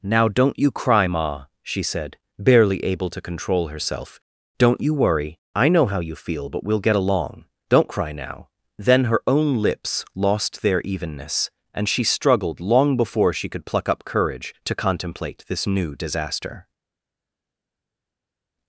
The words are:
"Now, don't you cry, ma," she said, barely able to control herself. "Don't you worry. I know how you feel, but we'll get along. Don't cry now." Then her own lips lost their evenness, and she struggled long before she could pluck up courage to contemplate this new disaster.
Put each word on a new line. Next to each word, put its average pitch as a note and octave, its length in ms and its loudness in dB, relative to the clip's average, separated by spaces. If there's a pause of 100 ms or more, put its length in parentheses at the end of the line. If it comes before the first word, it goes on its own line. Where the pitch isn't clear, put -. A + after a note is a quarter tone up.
"Now, A2+ 240 2
don't B2+ 300 2
you C#3+ 140 2
cry, G#2+ 360 2
ma," D#2 420 -2 (140)
she - 220 -6
said, D2+ 320 -6 (220)
barely G#2 460 6
able F2+ 260 -2
to F2 120 -8
control F2 480 -2
herself. - 500 -8 (400)
"Don't A#2+ 200 4
you D3+ 140 0
worry. D#2+ 460 0 (160)
I A#2+ 140 2
know E3+ 180 4
how G2 140 -2
you D#2+ 140 -6
feel, D2 340 -6
but D2+ 140 -4
we'll G#2 240 0
get G#2+ 80 4
along. F#2+ 500 0 (240)
Don't C#3+ 180 4
cry D#2+ 240 -4
now." - 380 -12 (280)
Then B2+ 280 4
her A#2 200 2
own C#3+ 320 2
lips - 560 -2
lost G2+ 480 -2
their F#2+ 200 2
evenness, D#2+ 680 -6 (240)
and G2+ 160 -2
she - 140 -2
struggled G2 560 0
long C3 360 2
before G#2+ 380 2
she - 160 -6
could - 160 -8
pluck - 240 -2
up - 160 -2
courage D#2 480 -4 (120)
to - 100 -4
contemplate F2 720 -4
this - 180 -6
new F#2 300 0
disaster. D#2 720 -8 (2000)